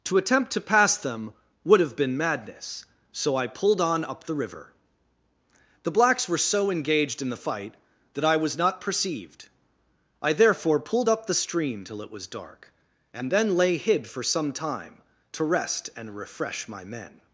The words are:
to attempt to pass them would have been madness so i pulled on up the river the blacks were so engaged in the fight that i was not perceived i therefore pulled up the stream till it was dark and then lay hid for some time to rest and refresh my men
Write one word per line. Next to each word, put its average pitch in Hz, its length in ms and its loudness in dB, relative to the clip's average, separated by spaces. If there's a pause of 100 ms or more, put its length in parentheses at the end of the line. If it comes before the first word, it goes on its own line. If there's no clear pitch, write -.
to 185 120 2
attempt 247 360 2
to 208 80 -2
pass 208 360 4
them 110 360 -8 (300)
would 190 160 8
have 151 160 0
been 131 220 0
madness 147 680 -6 (260)
so 143 240 -2
i 131 120 0
pulled 196 320 2
on 165 240 2
up - 220 -10
the 165 80 -4
river 90 400 -6 (1080)
the 165 80 -2
blacks 240 360 4
were 170 100 0
so 202 340 2
engaged 151 500 0
in 131 80 -2
the 117 80 -4
fight 110 360 -6 (400)
that 143 120 -2
i 160 100 4
was 156 220 0
not 185 240 0
perceived 143 680 -6 (760)
i 151 120 2
therefore 165 480 4
pulled 226 280 2
up 220 200 0
the 180 60 0
stream 135 500 -2
till 104 180 -10
it 101 80 -12
was 101 160 -12
dark - 480 -14 (400)
and 127 180 -4
then 202 240 2
lay 180 220 4
hid 156 300 2
for 123 160 -8
some 151 280 0
time 131 520 -8 (280)
to - 120 -4
rest 151 520 -2
and 110 200 -12
refresh - 520 -8
my 98 160 -12
men 104 380 -14 (120)